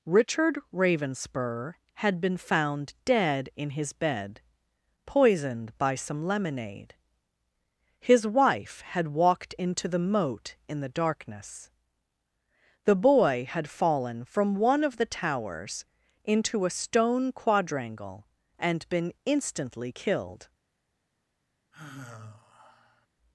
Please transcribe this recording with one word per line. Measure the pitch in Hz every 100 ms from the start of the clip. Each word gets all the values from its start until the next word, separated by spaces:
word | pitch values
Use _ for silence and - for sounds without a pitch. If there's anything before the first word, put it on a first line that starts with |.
Richard | - 190 226 - 320 285 _
Ravenspur | 175 185 165 139 131 - 131 123 117 131 - _
had | - 214 180
been | 185 185
found | - 175 147 147 143 -
dead | - 240 170 135 135
in | - 147
his | 139 147
bed, | - 160 117 101 110 _ _ _ _ _ _
poisoned | - 277 254 185 139 117 110 _
by | 135
some | 135 - 147
lemonade; | 165 208 180 131 110 101 - - _ _ _ _ _ _ _ _ _ _
his | - 247
wife | 214 233 269 117 107 -
had | - 180 160
walked | 147 175 180 - -
into | 180 180 180
the | 175
moat | 175 208 151 110 - - -
in | 147
the | 135
darkness; | 147 165 151 - 104 - - - _ _ _ _ _ _ _ _ _ _ _
the | -
boy | 196 240 277 165 123 127
had | - 151
fallen | - 175 143 123 117
from | 120 - 202 196
one | 226 285
of | 302 233
the |
towers | 233 - 170 135 107 80 101 - - _ _ _
into | - 214 214 214
a | 180
stone | - - 233 226 247 262
quadrangle | - - 202 175 143 117 107 101 95 _ _ _ _
and | 170 165 -
been | 175 170 - -
instantly | 294 - - 127 113 123
killed. | - - 165 90 98 - _ _ _ _ _ _ _ _ _ _ _ _ - 151 135 123 113 110 107 _ _ - _ _ _ _ _ _